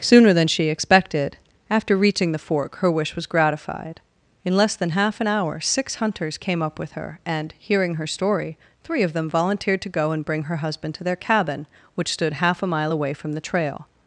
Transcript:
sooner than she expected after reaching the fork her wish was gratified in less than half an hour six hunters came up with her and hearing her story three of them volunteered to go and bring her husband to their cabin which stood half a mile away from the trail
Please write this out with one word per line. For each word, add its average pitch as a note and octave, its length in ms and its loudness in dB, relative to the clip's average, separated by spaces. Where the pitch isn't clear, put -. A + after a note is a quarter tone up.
sooner A#3 300 8
than E3 140 4
she D#3+ 220 0
expected D#3+ 680 2
after G#3+ 260 2
reaching F#3+ 360 2
the D#3 80 -4
fork - 380 -2
her F#3 120 2
wish D#3+ 260 -2
was E3+ 120 -8
gratified D#3 720 -2
in F#3 140 2
less G#3+ 180 2
than E3+ 160 -2
half G3+ 300 0
an A3 80 0
hour F3 320 -2
six - 360 -4
hunters F#3+ 420 -4
came F3 240 -2
up D#3 180 -4
with D#3 140 -8
her - 320 -10
and D#3 340 -4
hearing F#3 360 0
her D#3 100 -6
story D#3+ 500 -2
three D#4+ 200 -2
of E3+ 100 0
them D#3+ 180 -2
volunteered F#3+ 520 0
to F#3+ 80 -8
go D#3 220 0
and D#3 120 -2
bring D#3 200 -2
her E3 120 -4
husband D#3 380 -6
to - 100 -14
their F3+ 120 -2
cabin D3+ 500 0
which - 180 -4
stood D#3 180 -2
half F3 300 0
a F#3 100 -2
mile D#3 220 0
away D3 220 -2
from D3+ 200 -6
the D#3 80 -6
trail D3+ 460 -4